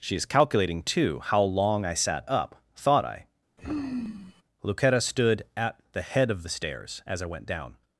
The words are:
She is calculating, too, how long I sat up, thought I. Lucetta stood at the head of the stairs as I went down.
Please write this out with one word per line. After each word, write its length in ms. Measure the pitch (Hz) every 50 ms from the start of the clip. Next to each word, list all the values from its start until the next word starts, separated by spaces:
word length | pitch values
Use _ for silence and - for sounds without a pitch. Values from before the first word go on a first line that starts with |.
She 140 | - - 98
is 100 | 85 -
calculating, 560 | - - 135 151 143 - 107 95 85 85 85
too, 400 | - - - 175 151 92 73 60 -
how 200 | - 107 104 101
long 420 | 98 92 95 98 104 107 104 101
I 80 | 87 82
sat 300 | - - 101 80 69 -
up, 280 | - 135 113 71 - - _ _ _ _
thought 300 | - - 143 143 127 69
I. 220 | 58 52 - - _ _ _ _ _ _ _ - 277 302 294 277 262 - 247 233 - - - 185 185 - _ _ _ _ _ -
Lucetta 360 | 98 98 - - 131 127 120
stood 440 | - - - - 120 113 110 107 - _ _
at 220 | - 117 110 - _ _ _
the 100 | _ 98
head 300 | 87 - - 139 131 113
of 100 | 104 87
the 60 | 82 85
stairs 560 | - - - 78 67 58 - - - - _
as 160 | - 98 87
I 40 | 90
went 200 | 85 85 67 55
down. 300 | - 90 80 69 62 58 _ _ _ _